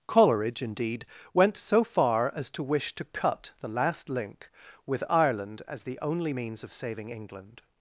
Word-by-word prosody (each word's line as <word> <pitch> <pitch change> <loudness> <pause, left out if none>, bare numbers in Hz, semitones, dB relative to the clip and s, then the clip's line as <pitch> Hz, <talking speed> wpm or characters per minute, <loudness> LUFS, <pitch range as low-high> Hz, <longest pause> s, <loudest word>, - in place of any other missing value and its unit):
Coleridge, 120 - +5
indeed, 115 0 -4 0.3
went 190 +3 +6
so 220 +2 +4
far 120 - +3
as 145 -6 -5
to 155 - -5
wish 150 0 0
to - - -7
cut - - -2
the - - -7
last 125 +11 -1
link 125 -6 -6 0.4
with 135 -2 -2
Ireland 110 -11 +2
as 135 -8 -9
the 125 +2 -8
only 155 0 -1
means 115 -5 -6
of - - -12
saving 110 -3 -6
England. 105 -1 -13
125 Hz, 170 wpm, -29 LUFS, 110-150 Hz, 0.4 s, went